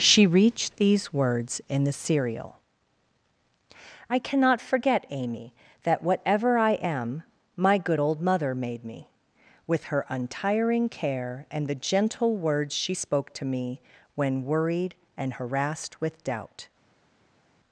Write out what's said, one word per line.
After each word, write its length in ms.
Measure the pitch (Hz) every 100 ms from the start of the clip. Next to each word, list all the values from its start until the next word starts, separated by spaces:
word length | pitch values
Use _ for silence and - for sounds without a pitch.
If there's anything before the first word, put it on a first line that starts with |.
She 240 | - -
reached 520 | 196 180 220 - - -
these 360 | 202 202 -
words 480 | 143 127 120 120 - -
in 140 | 139
the 80 | 139
serial: 680 | - - 151 123 110 - - _ _ _ _ _ _ _ _ _ _ _ - - - -
"I 80 | 247
cannot 420 | - 277 262 240
forget, 460 | - 254 269 233 -
Amy, 420 | 139 123 113 117 _ - _
that 180 | - 160
whatever 560 | 170 - - 202 240 240
I 140 | 220
am, 500 | 214 180 143 117 147 - _ _
my 220 | - 190 202
good 240 | 175 156
old 220 | 147 156
mother 340 | 180 185 143
made 300 | 127 123 117
me, 260 | 113 110 - _ _ _ _ _ -
with 200 | 160 -
her 200 | 143 -
untiring 800 | 131 123 - 202 214 226 233 233
care 580 | - 147 131 123 127 -
and 160 | 156 143
the 80 |
gentle 640 | 139 - 190 214 - 233 214
words 400 | 160 147 147 -
she 180 | -
spoke 400 | 185 - 143 139 -
to 100 | 135
me 340 | 131 123 127 _ - _ -
when 280 | 139 131
worried 520 | 127 156 165 170 180 - _ -
and 160 | 135
harassed 720 | 123 120 135 143 147 - -
with 220 | 160 -
doubt." 460 | - 117 95 - - _ _ _ _ _ _ _ _ _ _